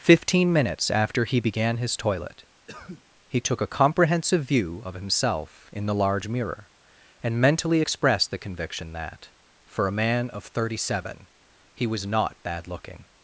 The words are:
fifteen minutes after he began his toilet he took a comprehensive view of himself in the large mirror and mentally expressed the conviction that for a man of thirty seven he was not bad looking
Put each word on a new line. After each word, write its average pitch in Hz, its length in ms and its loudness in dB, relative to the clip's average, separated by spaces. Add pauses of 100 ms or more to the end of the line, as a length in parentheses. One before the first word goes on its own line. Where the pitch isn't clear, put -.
fifteen 180 500 6
minutes 123 380 0
after 107 360 2
he 123 140 0
began 113 380 0
his 120 180 -4
toilet 92 500 -4 (800)
he - 140 -2
took - 200 -2
a - 60 0
comprehensive 165 800 2
view 101 400 0
of 92 100 -10
himself 95 800 -4
in 104 140 -6
the 104 80 0
large 98 340 0
mirror 117 400 -4 (520)
and 117 200 0
mentally 160 400 4
expressed 135 520 2
the 98 60 -6
conviction 85 560 -8
that 80 380 -10 (340)
for - 220 -2
a 101 120 0
man 120 360 0
of 104 100 -10
thirty 113 320 -4
seven - 520 -6 (440)
he 123 140 -2
was 110 180 -2
not 104 380 0
bad 85 240 -6
looking 90 400 -12 (160)